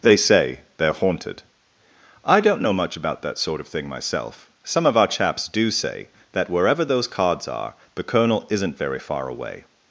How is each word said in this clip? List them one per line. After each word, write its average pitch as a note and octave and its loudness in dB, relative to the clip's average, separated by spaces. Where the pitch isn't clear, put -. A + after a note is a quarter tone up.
They - 8
say D#2 2
they're D#2 2
haunted. - -2
I G3 4
don't G#3 2
know G#2+ 0
much F2 -2
about D#2 -4
that C#2+ -6
sort D#2 -6
of C#2+ -14
thing D2 -8
myself, B1+ -8
some E3 -2
of C3 4
our G#2+ 6
chaps - -2
do A2 0
say - -6
that - -2
wherever G#2+ 2
those B2+ -2
cards F2 -2
are A1 -8
the F2+ -6
Colonel A2+ 2
isn't G2 -2
very C2+ -4
far C2+ -6
away." A#1+ -10